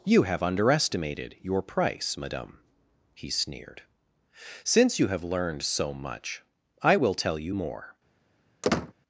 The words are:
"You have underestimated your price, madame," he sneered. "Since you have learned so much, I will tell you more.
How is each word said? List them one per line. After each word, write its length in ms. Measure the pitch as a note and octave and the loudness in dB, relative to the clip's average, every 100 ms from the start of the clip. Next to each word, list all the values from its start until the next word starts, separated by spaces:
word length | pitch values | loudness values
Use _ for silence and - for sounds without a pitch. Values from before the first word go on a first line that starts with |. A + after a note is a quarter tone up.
"You 200 | - A3 | 6 6
have 180 | F#2+ E2+ | 6 2
underestimated 920 | F2 F#2 A2 D3+ - F#2+ D2+ C#2+ B1 - | 0 4 4 4 2 -2 -4 -6 -10 -10
your 180 | F#2 F#2+ | -2 -2
price, 560 | - - D#3 A1+ - - | -2 -2 -2 -2 -8 -6
madame," 440 | C#2 C2 A1 - _ _ _ _ _ | -6 -6 -8 -16 _ _ _ _ _
he 160 | - C#2 | -16 -8
sneered. 520 | - - C2 - - - _ _ _ _ - - - | -6 -6 -8 -14 -20 -20 _ _ _ _ -20 -18 -12
"Since 340 | - A3 B3 - | 2 6 6 4
you 100 | A#2 | 2
have 180 | F#2 E2+ | 2 0
learned 360 | F2+ F2 D2 | 0 0 -2
so 300 | - - D2+ | -4 -2 -2
much, 500 | C#2 C#2 A1+ - - _ _ _ _ | -4 -8 -8 -10 -12 _ _ _ _
I 140 | D3 | 2
will 220 | F#3+ A#2+ | 4 4
tell 240 | F2+ F#2+ D#2+ | 2 -2 -2
you 160 | D#2+ | -4
more. 420 | G2 D#2+ G#1+ - _ _ _ _ _ _ _ - - - - | -4 -4 -8 -14 _ _ _ _ _ _ _ 0 0 -4 -18